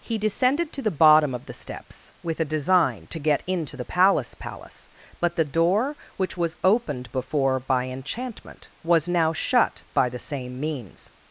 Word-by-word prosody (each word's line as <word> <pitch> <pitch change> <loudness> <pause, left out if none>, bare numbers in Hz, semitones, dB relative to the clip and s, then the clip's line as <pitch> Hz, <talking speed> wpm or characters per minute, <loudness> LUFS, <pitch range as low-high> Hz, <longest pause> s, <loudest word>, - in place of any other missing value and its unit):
He 230 - -2
descended 255 - +1
to 275 - -1
the 215 - -2
bottom 155 -3 +6
of 125 - -8
the - - -8
steps, - - -6
with 165 -1 -3
a 160 - +2
design 155 +4 +2
to 165 - -2
get 150 -1 +1
into 175 -5 -2
the 125 - -5
palace 185 +2 +3
palace, - - -8 0.3
but 175 0 0
the 165 -3 +2
door, 185 - +1 0.2
which 190 -1 -1
was 170 -2 -1
opened 160 - +1
before 135 0 0
by 130 0 0
enchantment, 175 - -7
was 165 -1 +3
now 170 -2 +2
shut 155 - +1
by 125 - +3
the 125 0 -7
same 125 -2 -5
means. 140 - -4
160 Hz, 175 wpm, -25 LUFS, 135-185 Hz, 0.3 s, bottom